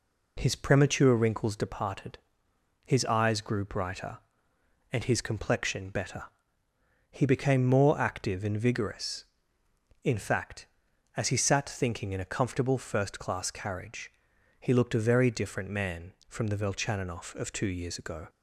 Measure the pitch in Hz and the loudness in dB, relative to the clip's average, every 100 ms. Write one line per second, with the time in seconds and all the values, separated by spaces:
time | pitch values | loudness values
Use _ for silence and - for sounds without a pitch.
0 | _ _ _ - 131 - - 139 139 - | _ _ _ -4 -2 -2 4 6 6 6
1 | 135 120 113 107 113 104 - - 104 98 | 6 6 2 2 -4 -2 -6 -4 -6 -6
2 | 120 - _ _ _ _ _ _ - 131 | -12 -18 _ _ _ _ _ _ 0 0
3 | - 113 113 107 - 107 101 104 90 92 | 2 2 4 0 -2 -4 -2 -4 -6 -6
4 | - - _ _ _ _ _ _ _ 120 | -10 -12 _ _ _ _ _ _ _ -4
5 | 107 113 - 110 - 120 - 107 95 101 | 0 0 0 -6 0 0 0 -6 -6 -6
6 | 90 98 - _ _ _ _ _ _ _ | -6 -10 -14 _ _ _ _ _ _ _
7 | _ - 135 135 139 131 127 131 143 - | _ -2 2 2 4 4 6 6 6 4
8 | 117 - - 92 104 107 123 120 98 - | 0 -2 -4 -2 -2 2 2 2 -2 -4
9 | - - - _ _ _ _ _ _ _ | -8 -10 -14 _ _ _ _ _ _ _
10 | - 110 - 104 - - - _ _ _ | -2 -2 0 -2 -2 -16 -20 _ _ _
11 | _ - 113 127 - 139 - - 127 110 | _ -4 -2 0 4 2 0 -2 -2 -2
12 | 101 95 92 - 123 - 127 127 - 110 | -4 -4 -6 -2 0 0 0 0 0 -2
13 | 98 - - 90 90 - 104 92 98 - | -2 -6 -6 -6 -6 -8 -8 -8 -10 -14
14 | - _ _ _ _ _ - 123 117 120 | -14 _ _ _ _ _ 0 2 2 0
15 | 110 123 127 113 101 - 95 101 98 85 | 2 4 4 0 -6 -6 -6 -4 -4 -6
16 | 87 _ _ - 110 101 101 98 - 101 | -12 _ _ -6 -4 -2 -2 -4 -4 -4
17 | 92 85 - - 120 - 104 90 87 - | -4 -8 -12 -10 -8 -4 -4 -2 -6 -8
18 | - 80 73 _ | -10 -12 -12 _